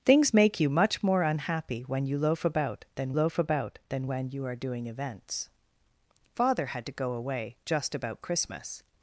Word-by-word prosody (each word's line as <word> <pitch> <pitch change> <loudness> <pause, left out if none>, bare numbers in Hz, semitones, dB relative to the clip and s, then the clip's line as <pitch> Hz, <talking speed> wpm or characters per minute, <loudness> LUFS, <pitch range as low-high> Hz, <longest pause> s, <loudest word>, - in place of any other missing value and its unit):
Things 280 0 +8
make 210 -2 +7
you 155 - +5
much 170 +12 +3
more 190 -2 +4
unhappy 155 -5 -1
when 135 0 -2
you 140 +1 -1
loaf 155 +2 +1
about 155 -4 -1
than 130 0 -3
loaf 155 +3 +1
about 155 -4 0
than 130 -1 -3
when 130 -1 -3
you 135 0 -5
are 125 - -4
doing 120 -1 -5
events. 115 -3 -6 0.8
Father 245 - +2
had 125 -3 -6
to - - -6
go 130 -2 -3
away 120 -1 -5
just 150 -3 -1
about 115 -5 -6
Christmas. 175 -1 -3
140 Hz, 180 wpm, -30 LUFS, 130-165 Hz, 0.8 s, Things